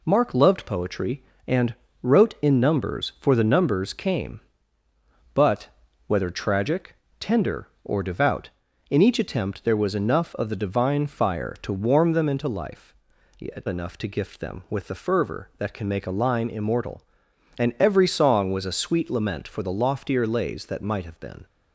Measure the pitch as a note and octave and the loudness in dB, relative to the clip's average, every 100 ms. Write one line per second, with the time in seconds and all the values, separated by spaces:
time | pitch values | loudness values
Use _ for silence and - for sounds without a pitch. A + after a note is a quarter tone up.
0 | - G#3 A#3+ B2+ D3+ F#3+ - F#2 F2 - | 2 0 0 4 4 4 -4 -4 -4 -4
1 | F#2+ C#3 _ _ - B2+ A#2+ - _ _ | -4 -6 _ _ -2 0 0 -4 _ _
2 | B2+ D3+ A3 - D3 C3 C3 D#3+ - C2 | 4 6 6 2 2 4 4 2 -2 -6
3 | - _ - B2 A2 D3+ D#3+ F#2+ G2 - | -8 _ 2 4 4 4 2 0 -4 -6
4 | F#3+ E3+ C2 G#2+ _ _ _ _ _ _ | -4 -4 -6 -12 _ _ _ _ _ _
5 | _ _ _ - C#3+ G#2 - _ _ _ | _ _ _ 2 2 2 -6 _ _ _
6 | _ G#2 F2+ - - G2 G2+ F3+ - _ | _ 0 0 -4 0 0 0 -4 -6 _
7 | _ _ - A#3 B2 C#2+ - _ - G2+ | _ _ 0 0 2 -4 -8 _ -4 -4
8 | F#2 F2+ C#3 E2+ - _ _ _ _ C#3+ | -2 0 0 0 -8 _ _ _ _ 6
9 | A3 A#3 G#3 B2+ F#2+ - - A2 G2+ G2+ | 6 4 -2 -2 -4 -2 0 2 2 0
10 | G#2 D3+ E3 - A2 G2+ G2 A2+ B2+ C#3+ | 0 0 -2 -6 -4 -2 -2 0 0 0
11 | D3 - G#2 E2+ A#1 - - F#2+ A2 C#3+ | -2 0 0 0 -6 -8 -6 -2 2 4
12 | E3+ D#3+ D3+ C#3 C#3+ G2 D2 - - _ | 4 2 0 -2 -4 -6 -8 -12 -20 _
13 | _ _ _ _ - - - F2+ E2+ - | _ _ _ _ -12 -8 -6 -6 -6 -8
14 | G2+ G#2 G2 - C2+ - - G#2 - - | -6 -6 -6 -8 -10 -10 -6 -8 -6 -8
15 | - F#3 C3 - - _ G2+ - G2+ G2+ | 0 0 0 -6 -14 _ -8 -4 -2 -2
16 | G2 F#2+ B2+ A#2+ A2+ G#2+ G#2+ A#2+ - - | -2 -2 0 0 -2 -4 -2 -2 -4 -12
17 | _ _ _ _ _ - A#2+ - G#3 G3 | _ _ _ _ _ -2 -2 2 4 4
18 | F#3 - D3 A2 F#2+ F#2+ F#2+ - - E3+ | 2 4 4 4 2 -2 -4 -6 -2 -2
19 | - A#2+ G#2+ D#2+ - - F#2 G2 B2+ C#3 | 0 -2 -2 -4 -8 -8 -4 -2 -2 -2
20 | - B2+ A2+ A#2 E2 A#1+ - - G2+ G#2 | -2 -2 0 -2 -4 -6 -8 -6 -4 -4
21 | E2 - A#1 G1+ - _ _ | -6 -14 -16 -16 -20 _ _